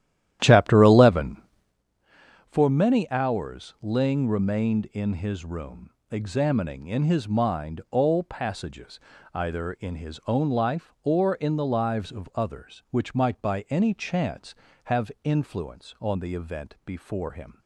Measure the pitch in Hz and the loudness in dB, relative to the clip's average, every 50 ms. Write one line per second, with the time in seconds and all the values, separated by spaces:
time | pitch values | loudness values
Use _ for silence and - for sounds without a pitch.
0 | _ _ _ _ _ _ _ _ - - 120 101 - - 120 107 107 107 110 117 | _ _ _ _ _ _ _ _ 8 8 8 8 8 6 6 8 10 10 10 10
1 | 123 117 90 80 71 64 69 - - _ _ _ _ _ _ _ _ _ _ _ | 10 8 8 4 -4 -6 -10 -14 -20 _ _ _ _ _ _ _ _ _ _ _
2 | _ _ _ - - - - _ _ _ - 156 147 139 135 143 190 240 269 233 | _ _ _ -20 -20 -20 -20 _ _ _ 2 2 4 4 4 4 4 4 2 2
3 | 170 - 131 127 131 131 120 101 76 65 64 64 - - - _ - 104 110 127 | 0 -2 -2 -2 -2 -2 -2 -4 -4 -8 -10 -14 -18 -20 -18 _ -6 -2 0 0
4 | 135 135 139 143 135 113 107 101 98 98 104 107 113 113 110 107 98 - _ 104 | 2 2 0 0 0 0 2 0 0 0 0 0 0 2 0 0 -2 -4 _ -4
5 | 101 104 98 80 98 104 101 90 82 82 85 82 76 67 60 60 62 - _ _ | -4 -2 -2 -2 -4 -6 -6 -6 -8 -10 -8 -8 -10 -12 -14 -18 -20 -20 _ _
6 | _ _ - 107 107 98 85 127 143 151 143 113 90 78 69 67 71 82 104 135 | _ _ -8 -8 -8 -4 -2 -2 0 0 0 0 -2 -4 -8 -10 -10 -6 -4 -2
7 | 147 156 175 156 107 101 107 113 117 113 90 78 76 78 82 - - _ - 123 | 0 0 0 0 -2 -2 -2 0 0 0 -2 -4 -6 -8 -10 -12 -12 _ -2 0
8 | 139 156 165 175 175 _ - - 131 110 98 - - 80 67 62 58 - - - | 2 2 0 -2 -4 _ -10 -6 -6 -6 -6 -8 -12 -12 -12 -14 -20 -20 -20 -20
9 | _ - - - - - - 85 87 85 82 85 82 87 92 _ - 90 87 78 | _ -20 -20 -20 -20 -12 -6 -6 -4 -4 -4 -4 -6 -6 -8 _ -10 -10 -8 -8
10 | 82 78 78 - _ - 113 135 156 151 127 120 113 120 139 170 - _ _ _ | -10 -12 -12 -10 _ -2 -2 0 0 0 0 0 0 0 -2 -6 -10 _ _ _
11 | _ 143 156 175 190 190 - - 139 151 156 151 147 135 123 113 113 113 113 110 | _ 0 0 2 0 0 -2 -2 -4 -4 -2 -2 -2 -2 0 0 0 0 -2 -4
12 | 98 - - 110 87 - _ 120 113 90 - 71 - - - - _ _ - 123 | -6 -8 -12 -12 -14 -8 _ -4 -4 -4 -6 -14 -18 -20 -20 -20 _ _ -4 -4
13 | 113 - - 131 127 123 113 _ - 104 98 98 101 _ 139 170 214 226 202 - | -4 -2 -2 0 0 0 -2 _ -4 -4 -4 -4 -4 _ -2 0 0 0 0 -4
14 | - - - 180 160 101 - - - - - _ - - _ _ _ - 123 123 | -6 -4 -2 -2 -2 -2 -6 -10 -16 -20 -20 _ -20 -20 _ _ _ -2 -2 -2
15 | 113 104 - _ _ 147 151 151 139 - - 98 80 67 64 - - - - _ | -2 -4 -12 _ _ 0 0 0 -2 -2 -6 -8 -8 -8 -12 -18 -20 -20 -16 _
16 | 120 107 98 92 87 90 90 87 85 80 87 76 73 - - _ _ - 92 87 | -4 -2 -2 -2 -4 -4 -6 -6 -6 -8 -10 -10 -10 -12 -18 _ _ -12 -12 -12
17 | - - 107 95 85 78 - 87 69 62 - _ _ | -10 -8 -8 -6 -6 -8 -8 -12 -16 -16 -20 _ _